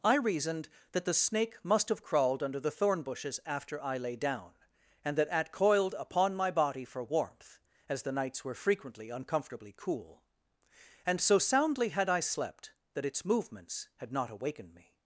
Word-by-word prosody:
I 220 Hz, +4 st, +7 dB
reasoned 165 Hz, -, 0 dB, 0.3 s
that 180 Hz, -1 st, 0 dB
the 175 Hz, -, +1 dB
snake 220 Hz, +6 st, +3 dB
must 210 Hz, +4 st, +4 dB
have 220 Hz, -, 0 dB
crawled 135 Hz, -5 st, +2 dB
under 140 Hz, 0 st, -2 dB
the 150 Hz, +2 st, -1 dB
thorn 195 Hz, -3 st, +2 dB
bushes 135 Hz, 0 st, -5 dB
after 145 Hz, 0 st, -5 dB
I 135 Hz, -2 st, -3 dB
lay 125 Hz, -1 st, -4 dB
down, 120 Hz, -9 st, -3 dB, 0.5 s
and 145 Hz, 0 st, -2 dB
that 150 Hz, -1 st, +4 dB
at 160 Hz, -2 st, 0 dB
coiled 200 Hz, -1 st, +5 dB
upon 190 Hz, +2 st, +1 dB
my 190 Hz, 0 st, +1 dB
body 145 Hz, -7 st, +1 dB
for 125 Hz, 0 st, -7 dB
warmth, 120 Hz, -, -3 dB, 0.3 s
as 135 Hz, -2 st, -3 dB
the 135 Hz, -, -4 dB
nights 135 Hz, +1 st, -3 dB
were 130 Hz, -3 st, -6 dB
frequently 130 Hz, -, -1 dB
uncomfortably 120 Hz, -5 st, -5 dB
cool; -, -, -6 dB, 0.8 s
and 180 Hz, 0 st, +2 dB
so 205 Hz, -, +8 dB
soundly 265 Hz, +2 st, +4 dB
had 195 Hz, -2 st, +1 dB
I 180 Hz, 0 st, +4 dB
slept 165 Hz, -, -3 dB, 0.2 s
that 140 Hz, -, -3 dB
its 140 Hz, 0 st, -2 dB
movements 185 Hz, -, -2 dB
had 125 Hz, -, -12 dB
not 130 Hz, -4 st, -2 dB
awakened 105 Hz, -, -7 dB
me. 85 Hz, -1 st, -27 dB
150 Hz, 180 wpm, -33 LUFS, 130-190 Hz, 0.8 s, so